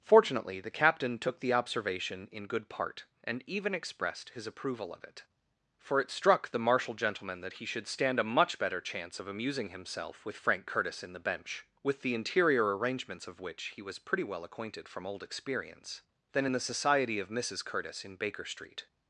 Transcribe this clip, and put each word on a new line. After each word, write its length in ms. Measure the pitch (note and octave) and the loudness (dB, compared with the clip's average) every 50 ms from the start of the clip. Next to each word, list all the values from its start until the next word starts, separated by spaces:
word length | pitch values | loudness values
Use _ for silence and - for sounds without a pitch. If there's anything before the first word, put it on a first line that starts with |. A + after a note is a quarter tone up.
Fortunately 580 | _ - G#3 A3 - - C#3 A2+ - - F#2+ F#2+ | _ 12 12 12 12 10 -2 -2 -2 -4 -8 -6
the 120 | F#2+ A2 | -8 -8
captain 480 | - - D3+ D#3+ D#3+ - C#3 B2 A#2+ A2+ | 0 6 6 6 6 6 -2 -2 -2 0
took 200 | - B2+ A#2+ - | -2 -2 -2 0
the 140 | - B2 B2 | 0 4 4
observation 720 | B2 A#2+ - - B2 G2+ G2+ F#2 F#2 - - G2+ F2+ F#2+ - | 4 2 0 -4 -2 0 -2 -2 -2 -4 -6 -6 -8 -10 -12
in 160 | G#2+ A2 G2+ | -12 -12 -8
good 200 | G2 A#2+ A2+ G#2+ | -4 -4 -4 -4
part, 380 | _ - - G2+ - - - - _ _ _ - | _ -4 -4 -4 -4 -4 -12 -18 _ _ _ -6
and 200 | - A#2 B2+ - | -6 -6 -6 -6
even 300 | - F3+ G#3 F#3 G3+ G3 | -6 -6 -4 -2 -2 -4
expressed 560 | E3+ - - - - F#2 F2 - - - - | -4 -6 -10 -6 -4 -4 -4 -4 -8 -16 -12
his 160 | - B2 G#2+ | -12 -10 -10
approval 440 | A2 - - - C#3 B2+ A2+ G#2 E2+ | -10 -10 -6 -6 -6 -4 -4 -6 -10
of 120 | E2 - - | -10 -14 -16
it; 220 | - _ - - _ _ _ _ _ _ _ _ _ _ | -18 _ -20 -20 _ _ _ _ _ _ _ _ _ _
for 220 | _ _ - C#3+ C3+ | _ _ 2 2 2
it 100 | C3 - | 2 2
struck 400 | - - - F#3 F#3 - - - | -6 4 6 6 6 6 4 -4
the 160 | - A#2+ A2+ | -2 2 4
martial 300 | A#2 B2 B2+ - - A#2 | 6 6 4 4 -2 -4
gentleman 460 | G2+ A2+ G#2+ G2+ - G2+ F#2+ F#2 F2+ | 0 0 0 0 -2 -8 -8 -8 -6
that 200 | F2+ F#2+ - - | -8 -10 -10 -8
he 40 | A2+ | -8
should 200 | - - A#2 G#2 | -6 -6 -6 -6
stand 340 | - - - C#3 C3 B2+ A#2+ | -6 -2 0 0 2 2 2
a 40 | G#2+ | 0
much 340 | A2 A#2 D3 F3 - - | 2 4 4 4 4 2
better 240 | - G2+ F#2 F#2 F2 | -2 -2 -2 -2 -4
chance 400 | - - - G2 E2+ F2 - - | -6 -6 -6 -6 -8 -8 -10 -10
of 80 | F#2+ | -8
amusing 400 | G2 G2 G#2 A#2 C3+ C#3+ C#3 G#2+ | -8 -6 -4 -4 -4 -2 -4 -6
himself 560 | F#2 F#2 F#2 F#2 - - G2 E2 E2 - - - | -6 -8 -12 -10 -8 -6 -6 -6 -8 -10 -10 -10
with 140 | G#2+ - | -10 -10
Frank 280 | - - A#2+ G2+ F#2 - | 0 2 2 2 2 -2
Curtis 360 | - - A2+ G2 F2+ - - | -2 -2 0 0 0 -4 -8
in 120 | - F2+ F2+ | -10 -10 -12
the 120 | F2+ F2 | -4 -2
Bench, 400 | G#2 F2+ D#2 - - - - - _ _ _ | -2 -4 -4 -6 -10 -10 -10 -12 _ _ _
with 180 | - C#3 C#3 - | 0 0 0 0
the 120 | - B2+ A#2+ | -2 -2 -2
interior 600 | A2+ A2 - - F3+ F3 D#3+ C#3 B2 A2 G#2 G2 | -2 -2 2 2 4 6 6 6 6 4 4 2
arrangements 500 | G2 A2+ B2+ C3 B2+ - - F#2 F2 - | 2 0 -2 -2 -4 -6 -10 -10 -12 -12
of 140 | G2+ F2+ F2+ | -14 -12 -8
which 320 | F#2 F2 E2 - - - - | -8 -8 -8 -8 -10 -10 -10
he 80 | - | -10
was 160 | G2+ G2 F#2 - | -10 -10 -10 -12
pretty 240 | _ - - F#3+ | _ -2 -2 -2
well 220 | D#3+ G#2 F#2+ E2+ E2+ | 0 -4 -4 -6 -8
acquainted 420 | E2+ - - A2+ A2 - E2+ D#2+ | -10 -8 -8 -8 -8 -8 -12 -14
from 180 | - - - F2+ | -10 -10 -8 -8
old 160 | F#2+ G2+ F#2+ | -8 -8 -8
experience, 840 | - - - - _ - C3 A2+ E2 D#2+ E2 - - - - - _ _ _ _ _ _ | -10 -10 -12 -10 _ -4 -4 -4 -4 -6 -14 -16 -14 -14 -14 -14 _ _ _ _ _ _
than 160 | - C#3+ C3+ | 0 0 2
in 80 | C3 | 2
the 80 | B2+ B2 | 2 0
society 580 | - - A#2+ - - C#3+ C#3+ C#3 C3 A2+ A2 G2+ | 0 -2 -4 0 4 4 6 6 4 2 0 -2
of 120 | F#2+ F2+ | -2 -2
Missus 320 | A2 A#2+ A#2 - G2 F2+ | -4 -4 -2 -2 -6 -6
Curtis 420 | - - - G2 E2 D#2+ D#2+ - - | -8 -4 -4 -4 -4 -4 -10 -10 -12
in 140 | G2 F#2+ F#2 | -12 -6 -4
Baker 260 | G#2+ G#2 G2 - E2+ | -4 -4 -4 -6 -8
Street. 440 | - - - - - - - - _ _ _ _ | -8 -10 -10 -12 -12 -14 -14 -14 _ _ _ _